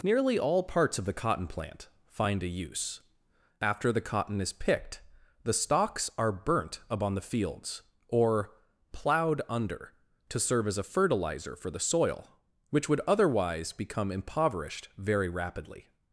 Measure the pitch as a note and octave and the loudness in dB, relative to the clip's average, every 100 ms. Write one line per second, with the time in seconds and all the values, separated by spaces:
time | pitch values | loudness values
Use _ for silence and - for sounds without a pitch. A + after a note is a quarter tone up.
0 | F#3 A#3+ C4 A3+ C#3 F3+ F3+ F3 D#3 - | 4 2 4 2 2 2 2 2 2 2
1 | G2 - A2+ F#2+ F2 - D#2 - - _ | -4 -2 0 0 -2 -6 -10 -12 -20 _
2 | _ - G#2 G2+ F2+ F2+ E2 - - - | _ 0 0 2 -2 -6 -6 -6 -6 -8
3 | _ _ _ _ _ _ G#2+ G#2 A#2+ A2+ | _ _ _ _ _ _ -2 2 2 0
4 | - G#2+ - G2+ F#2+ - - D#3 - - | 0 -2 0 -2 -2 -2 0 0 -2 -16
5 | - - - _ - G#2+ - D3+ G#3+ - | -18 -20 -20 _ -2 0 2 2 2 -2
6 | - - A2+ F#2+ - D#3+ D#2+ - - G#2+ | -6 0 0 0 0 0 -2 -12 -6 -2
7 | G2+ G2 - A#2+ F#2 - - - _ _ | 0 -2 -2 -2 -2 -4 -10 -12 _ _
8 | _ A#2+ A#2 G#2+ G2+ - _ _ _ - | _ 4 4 2 -2 -12 _ _ _ -4
9 | D3 D#3 E3 D3+ - A#2 G#2 E2 - _ | 0 2 2 0 -2 -2 -2 -6 -12 _
10 | _ _ _ A#2+ - B2 G#2+ G2 F#2+ - | _ _ _ -2 2 2 2 -2 -2 2
11 | F#3+ A2 D#2+ D2 - - - D#2 - E3 | 2 2 0 -4 -10 -10 -8 -4 0 2
12 | B2 C2 - _ _ _ _ D3 - D3+ | 2 0 -10 _ _ _ _ 0 2 0
13 | - G3+ F#3 A2 F2 E2 D#2+ - G#2 - | 4 4 6 4 2 -2 -6 -8 -6 -2
14 | G2 F#2+ - D#3 D#3+ F#2+ D2 - - - | -2 -4 -4 0 0 0 -8 -12 -14 -8
15 | G2 G#2 F2+ F2 F2+ - D2+ - - _ | 0 2 0 -2 -6 -8 -12 -18 -20 _
16 | _ | _